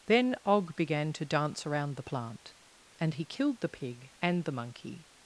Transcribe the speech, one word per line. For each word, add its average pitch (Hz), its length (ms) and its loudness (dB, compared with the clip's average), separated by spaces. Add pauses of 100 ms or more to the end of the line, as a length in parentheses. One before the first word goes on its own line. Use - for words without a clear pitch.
Then 247 280 6 (120)
Og 202 280 4
began 151 380 0
to 156 120 -4
dance 147 420 0
around 147 280 -2
the 131 60 -10
plant, 117 540 -6 (440)
and 160 140 2
he 151 120 -4
killed 269 360 0
the 170 80 -2
pig 123 400 -10 (100)
and 175 260 2
the 160 60 0
monkey. 120 560 -8 (180)